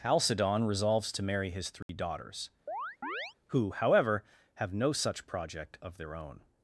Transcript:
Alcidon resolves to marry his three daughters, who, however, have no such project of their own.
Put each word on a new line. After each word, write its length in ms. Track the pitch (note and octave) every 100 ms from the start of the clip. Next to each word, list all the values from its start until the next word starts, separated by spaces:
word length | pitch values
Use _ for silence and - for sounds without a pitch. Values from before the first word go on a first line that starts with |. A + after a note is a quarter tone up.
Alcidon 600 | A#2 D#3 - G#2+ G2 G#2
resolves 460 | A2+ G2 G#2 A2 A2
to 120 | -
marry 280 | G2 G2 F#2+
his 180 | F#2 F2
three 240 | - -
daughters, 560 | F2 F2 D2+ A#1+ - - _ - G5 C6+ - A#5 - F#5 _ _
who, 240 | C#3 G2+
however, 520 | - A#2 G3 A#2+ G#2 _ _ _ -
have 160 | G2+
no 200 | G2 C3+
such 340 | C#3+ A#2 - -
project 520 | F#2 E2 E2 D2+ -
of 160 | F#2 F2
their 180 | D#2+ E2
own. 260 | D2+ - _ _